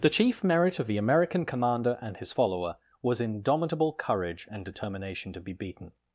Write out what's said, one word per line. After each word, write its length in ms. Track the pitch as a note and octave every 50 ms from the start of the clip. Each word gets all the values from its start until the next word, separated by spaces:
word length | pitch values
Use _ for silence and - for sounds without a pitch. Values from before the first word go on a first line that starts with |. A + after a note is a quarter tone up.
The 80 | - D3+
chief 340 | - - A3 B3+ A#3+ -
merit 380 | - F#3 E3 E3+ F3 F3+ F3+ -
of 60 | B2+
the 100 | A2 G#2+
American 480 | G#2 G#2 A#2 C#3 E3 F3 E3 - F3+ E3
commander 540 | - C#3+ B2 A#2+ A#2+ A#2+ A#2 A2+ A#2+ B2 A#2
and 160 | A#2+ A2 G2
his 160 | - - -
follower 460 | - - B2 G2+ F#2 F2+ F2+ E2+ E2+ _ _ _ _ _
was 180 | - B2 A#2+ G#2+
indomitable 720 | A#2+ A2 G#2+ G#2 G2+ C3 C#3+ D#3+ E3+ D#3+ E3+ D3+ D#3+ D#3 D3
courage, 540 | - - - A#2 G2 F2+ E2+ E2+ E2+ - -
and 160 | G#2+ G#2 F#2
determination 680 | F#2+ F#2 - - G#2 G2 F#2+ G2 G2 F#2 - - G2
to 80 | F2+ F2+
be 140 | E2+ G2 F#2
beaten. 380 | - G#2 F#2 - - F2+ E2 _ _ _ _